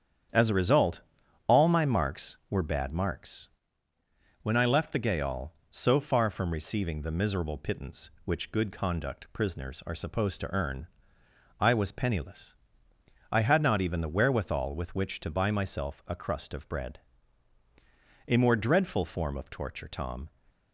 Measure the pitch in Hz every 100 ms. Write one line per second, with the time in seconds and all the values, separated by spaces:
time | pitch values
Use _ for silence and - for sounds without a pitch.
0 | _ _ _ 113 113 95 90 143 95 -
1 | _ _ _ _ - 123 165 170 151 107
2 | 69 - - - _ 98 80 73 67 82
3 | 95 69 - - - _ _ _ _ _
4 | _ _ _ _ 110 117 123 139 - 139
5 | 113 82 69 65 71 _ _ - 123 139
6 | 135 127 110 - 87 82 - 107 87 78
7 | 76 80 104 98 78 73 - 98 67 -
8 | - - - 87 - 107 107 - 95 85
9 | 71 - - - 104 - 65 65 - 85
10 | 80 - 104 - - 98 76 65 78 _
11 | _ _ _ _ _ _ 107 120 98 -
12 | 123 98 73 - - _ _ _ _ _
13 | _ _ _ 110 110 156 151 104 92 85
14 | 80 85 127 123 - 73 67 73 85 95
15 | 95 - - 80 98 104 95 - 71 -
16 | - 87 - - - 71 - 76 64 -
17 | _ _ _ _ _ _ _ _ _ _
18 | _ _ - 123 123 117 104 175 185 -
19 | 85 - 78 69 - - 71 - - -
20 | 65 62 78 _ _ _ _